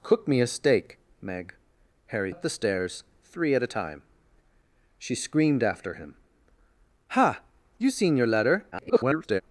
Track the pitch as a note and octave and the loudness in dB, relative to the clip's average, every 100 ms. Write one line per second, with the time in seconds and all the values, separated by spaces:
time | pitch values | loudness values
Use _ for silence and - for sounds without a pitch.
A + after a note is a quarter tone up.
0 | - A#3 - C3 A#2+ - C#3+ A2 - - | 2 0 2 0 0 0 2 2 0 -20
1 | _ _ G2 F2+ F2+ _ _ _ _ _ | _ _ -10 -10 -12 _ _ _ _ _
2 | _ A2 F#2+ - E3 - G#2+ F#2 F2+ - | _ -6 -6 -6 -8 -2 -2 -2 -4 -8
3 | - _ _ F3 D#3+ C3 B2 A2+ E2+ D2+ | -20 _ _ -4 0 0 0 -6 -8 -12
4 | _ _ _ _ _ _ _ _ _ _ | _ _ _ _ _ _ _ _ _ _
5 | - B2 - D3+ D#3 C#3 A2 - F#2 D#2+ | -8 -8 -2 2 2 2 0 -2 -10 -12
6 | D2+ - _ _ _ _ _ _ _ _ | -16 -20 _ _ _ _ _ _ _ _
7 | _ B3+ A3+ - _ _ _ _ B3+ - | _ 2 2 2 _ _ _ _ -2 2
8 | F#3 C#3 A#2 A2 A2 F#3 - - - B3 | 2 4 4 2 2 0 -2 -14 0 2
9 | - D#3 - G2 _ | 2 -2 0 -2 _